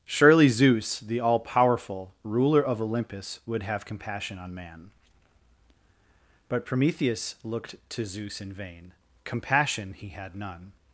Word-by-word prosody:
Surely 150 0 +8
Zeus, 120 -2 +3
the 115 +2 -5
All 115 -1 +2
Powerful, 115 -6 0
ruler 130 +7 +3
of 125 -5 -3
Olympus, 110 -3 -6
would 115 -2 -5
have 105 0 -6
compassion 100 -1 -9
on 90 0 -13
Man? 85 +1 -16 1.6
But 125 -1 -3
Prometheus 135 -2 -1
looked 115 0 -8
to 115 -2 -6
Zeus 105 +1 -10
in 95 -1 -12
vain; 90 -3 -15 0.3
compassion 120 -4 -1
he 105 - -15
had 95 -1 -14
none. 95 -2 -13
110 Hz, 130 wpm, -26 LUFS, 100-120 Hz, 1.6 s, Surely